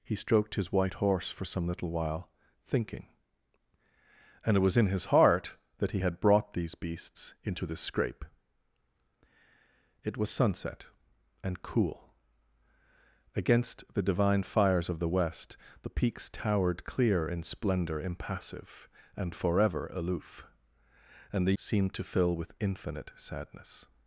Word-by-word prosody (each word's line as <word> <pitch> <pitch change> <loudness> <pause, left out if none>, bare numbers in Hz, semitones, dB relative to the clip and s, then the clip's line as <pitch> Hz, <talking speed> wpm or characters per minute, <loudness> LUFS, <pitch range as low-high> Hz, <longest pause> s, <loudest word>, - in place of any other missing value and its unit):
He 110 - -3
stroked 105 0 +2
his 95 -3 -2
white 95 -2 +2
horse 95 -2 +1
for 95 - -7
some 85 0 -2
little 90 -1 -3
while, 80 0 -3 0.3
thinking; 115 -5 -3 1.4
and 110 -3 +5
it - - +5
was 95 +2 +4
in 115 -3 +7
his 95 -1 0
heart - - +6 0.2
that - - -1
he 100 - -1
had 90 -2 -1
brought 105 0 +5
these 85 -2 -3
beasts 85 -1 -7
into - - -3
this - - -5
scrape. - - -1 1.8
It - - -4
was - - 0
sunset - - +1 0.6
and 90 -1 -5
cool. - - -2 1.2
Against 120 +1 +2
the 100 - +1
divine 100 +1 +3
fires 95 -4 +3
of 85 -3 -2
the 85 - 0
west 85 -2 -1 0.3
the - - -7
peaks 120 -2 -1
towered 95 -5 0
clear 100 -11 +2
in 85 0 -4
splendor 85 -3 0
impassive, 90 0 -7 0.3
and 90 -4 -4
forever 90 -1 +2
aloof, 90 0 -5 0.9
and 95 -3 +1
the 95 +1 +3
seemed 100 -3 0
to - - -3
fill 90 -2 +2
with 85 - -8
infinite 95 -2 -4
sadness. - - -9
95 Hz, 135 wpm, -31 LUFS, 85-100 Hz, 1.8 s, in